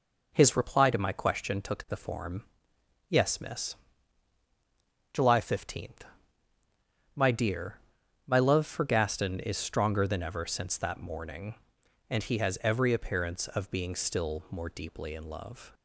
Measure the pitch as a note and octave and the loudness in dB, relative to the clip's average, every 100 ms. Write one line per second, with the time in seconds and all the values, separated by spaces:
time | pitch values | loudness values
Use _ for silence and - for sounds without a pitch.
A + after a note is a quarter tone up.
0 | _ _ _ - C#3 - - - C3+ A2+ | _ _ _ 6 6 6 0 4 4 4
1 | G2 - - - - G2+ - G#2 - G2+ | 0 0 0 0 -2 -4 -2 -8 -6 -8
2 | - E2+ E2+ F2+ - _ _ _ _ _ | -6 -6 -6 -8 -10 _ _ _ _ _
3 | _ D#3 - - - A#2+ - - _ _ | _ 2 2 -2 -8 -8 -10 -12 _ _
4 | _ _ _ _ _ _ _ _ _ _ | _ _ _ _ _ _ _ _ _ _
5 | _ - B2+ A#2+ - G#2 - - F#2+ - | _ 4 6 6 2 -4 -4 -10 -12 -16
6 | - - _ _ _ _ _ _ _ _ | -20 -20 _ _ _ _ _ _ _ _
7 | _ - C3 A#2 A2+ E2+ F#2 - _ _ | _ 2 2 4 0 0 -8 -12 _ _
8 | _ _ - B2+ C3 D3+ D3+ - C#3+ A2+ | _ _ 2 4 6 4 2 -4 2 2
9 | G#2 - F#2 F#2+ - G2+ - - G#2+ G2+ | 2 0 -2 -2 -4 -4 -4 0 2 2
10 | G2 G2 E2+ F2+ E2+ - F#2+ - F2+ F2 | 2 0 -2 -6 -6 -6 -6 -4 -4 -6
11 | F2+ D#2+ E2 D2+ G2+ - _ _ _ _ | -8 -8 -8 -10 -10 -12 _ _ _ _
12 | _ A2+ - A2+ G2 F#2 A2 A2+ B2+ A#2 | _ -4 -2 0 0 0 0 2 2 0
13 | - F#2 E2+ F2 - - F#2+ F#2+ F2+ F2+ | -2 -2 -2 -6 -6 -6 -4 -4 -4 -4
14 | - F#2+ D#2+ D#2 - F2+ E2 - D#2+ - | -2 -2 -2 -4 -8 -8 -8 -8 -10 -8
15 | D#2 D#2 D#2+ D#2 G#2+ B2 - _ | -8 -8 -10 -10 -12 -16 -20 _